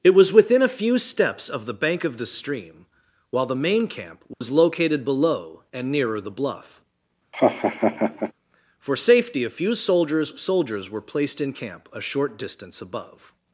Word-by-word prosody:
It 185 +1 +7
was 190 0 +8
within 225 +4 +7
a 255 0 +1
few 235 +4 +1
steps 250 +2 +2
of 130 -6 -8
the 120 - -6
bank 165 +3 -1
of 150 -8 -4
the 120 - -6
stream, 130 - -5 0.4
while 130 +1 -1
the 130 0 -4
main 190 - +1
camp - - -13
was 125 -1 -7
located 160 -1 +2
below 140 - -1
and 130 +1 -6
nearer 120 -7 -1
the 105 0 -11
bluff. 135 +3 -7 2.0
For 140 - -3
safety 240 - +5
a 115 - -3
few 190 - -2
soldiers 170 -9 +1
soldiers 110 - -2
were 110 -1 -7
placed 145 +3 -1
in 135 -2 -3
camp - - -12
a - - -11
short 140 -1 -2
distance - - -7
above. - - -13
150 Hz, 165 wpm, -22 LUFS, 130-190 Hz, 2.0 s, was